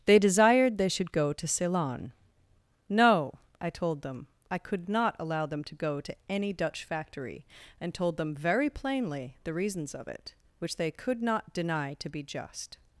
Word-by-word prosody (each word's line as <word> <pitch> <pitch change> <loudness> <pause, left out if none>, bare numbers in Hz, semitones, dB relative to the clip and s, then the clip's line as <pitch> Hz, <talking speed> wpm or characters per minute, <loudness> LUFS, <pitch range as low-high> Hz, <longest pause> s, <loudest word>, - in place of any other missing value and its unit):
They 205 +1 +11
desired 220 +4 +7
they 190 -2 +3
should 180 -1 -1
go 150 -3 +2
to 165 - -7
Ceylon. 160 -9 0 0.8
No, 205 - +6 0.3
I 170 - -3
told 165 -4 -3
them 135 0 -10 0.2
I 185 - -1
could 180 +1 -6
not 225 +1 +2
allow 160 -1 -2
them 150 -1 -6
to 160 - -13
go 150 -2 -3
to - - -10
any 200 +1 -1
Dutch 165 -5 -3
factory, 150 -4 -8 0.3
and 170 0 -6
told 175 -2 -1
them 155 -2 -3
very 175 - +2
plainly 180 - -4
the 165 - -4
reasons 175 -4 -3
of - - -12
it, - - -12 0.2
which 170 - -4
they 165 -2 -2
could 255 +7 -4
not 225 -2 -1
deny 160 -5 -2
to 165 - -7
be 150 0 -7
just. 145 0 -10
170 Hz, 180 wpm, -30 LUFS, 150-205 Hz, 0.8 s, They